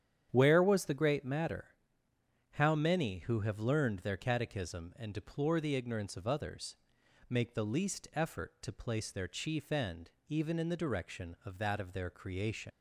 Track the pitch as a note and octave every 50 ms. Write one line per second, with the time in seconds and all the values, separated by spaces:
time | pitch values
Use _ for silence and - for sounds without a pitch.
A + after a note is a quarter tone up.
0 | _ _ _ _ _ _ - A#2+ C3 C#3+ D#3 F3+ F3+ G3 G3+ F3+ - - C#3+ C3+
1 | D#3 D3+ D3 C#3 - B2+ C#3 D3+ E3 D#3 - F2+ - - _ _ _ _ _ _
2 | _ _ _ _ _ _ _ _ _ _ - - D3 D#3 D#3 D3+ D3 D#3+ F3+ F#3
3 | D3 G#2+ F#2 F2+ - - A#2 A2 G2+ A2 G2+ G#2 A2 A#2+ C#3+ D#3 C#3+ A#2+ G#2 F2+
4 | - G#2 G2 F2+ - B2+ A#2+ A#2+ A#2 - - G#2 F2+ D#2 - F2 E2 F2 - -
5 | A#2 G#2+ F#2+ G#2+ - - - - C#3+ D#3 E3+ E3 D3+ D3+ C#3+ C3 A#2+ B2 A#2 G#2+
6 | G2+ F#2+ - G2 F2 A2+ C#3 D3+ - E2 F2 - - - - _ _ _ _ _
7 | _ _ _ _ - _ B2 B2 A#2+ - _ A#2 G#2+ G#2+ A2 D#3+ G3 F#3+ - -
8 | - - - D3 D#3+ - - - E2 - _ _ - - - - - B2 A2+ A2
9 | - - - G2+ F#2 F2+ - - - D#3 D#3 D3+ - - D3+ D3 B2 F#2+ E2 D#2+
10 | E2 - _ _ _ _ D3 D#3 D3+ D#3 E3+ E3 E3 E3 F3 D#3+ E3+ D3 A2 F2+
11 | - - - - F2+ E2+ E2+ _ - G2+ F#2 F2+ G#2+ G#2 G#2 G#2 G2 F2+ F#2 F#2+
12 | F2+ F2 - - - F#2+ F#2 F#2 G#2 A2+ - - - G#2 _ _